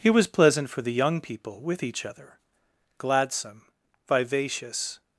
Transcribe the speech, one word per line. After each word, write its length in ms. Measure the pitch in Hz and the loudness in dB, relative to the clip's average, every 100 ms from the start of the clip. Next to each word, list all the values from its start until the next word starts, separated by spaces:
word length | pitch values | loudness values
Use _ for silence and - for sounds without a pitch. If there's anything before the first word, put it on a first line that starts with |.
He 80 | 220 | 6
was 160 | 226 | 4
pleasant 460 | 185 - 156 143 139 | 2 6 6 6 -4
for 100 | - | -6
the 100 | 120 | -4
young 300 | 120 139 165 | 0 0 0
people 400 | - 110 113 101 | -6 -12 -12 -10
with 220 | 151 175 | -8 -6
each 240 | 123 - - | -6 -8 -12
other, 320 | - 139 _ _ _ _ _ _ _ | -14 -20 _ _ _ _ _ _ _
gladsome, 680 | 131 135 131 - 110 107 _ _ _ _ _ | 0 2 2 -4 -10 -18 _ _ _ _ _
vivacious. 920 | 131 123 139 139 - 123 - - - _ | 0 2 -2 -2 -8 -10 -10 -10 -12 _